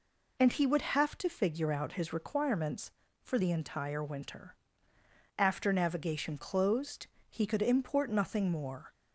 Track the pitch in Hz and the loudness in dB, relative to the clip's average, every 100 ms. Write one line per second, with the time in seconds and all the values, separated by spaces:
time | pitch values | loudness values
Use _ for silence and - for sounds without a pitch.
0 | _ _ _ _ 254 - 277 294 - 277 | _ _ _ _ 4 6 2 2 2 2
1 | 294 - 349 - 180 156 156 143 143 - | 2 0 -6 0 -2 0 0 0 -2 -2
2 | 165 165 - 285 294 190 156 - - _ | -4 -4 -2 -2 0 0 -2 -4 -10 _
3 | _ _ - 247 185 170 151 156 143 147 | _ _ -2 0 2 0 -2 -6 -4 -4
4 | 151 139 143 - - - _ _ _ _ | -4 -6 -8 -12 -18 -20 _ _ _ _
5 | _ _ _ - 196 190 202 190 175 165 | _ _ _ 0 2 2 0 2 2 0
6 | 165 151 - 147 - 190 190 233 285 - | -2 -2 -4 -6 -2 0 2 2 -2 -12
7 | - _ _ - 208 220 214 254 - 285 | -16 _ _ -4 0 2 4 2 2 0
8 | 269 214 190 214 190 165 139 135 160 _ | 2 0 0 0 0 0 -4 -8 -14 _
9 | _ | _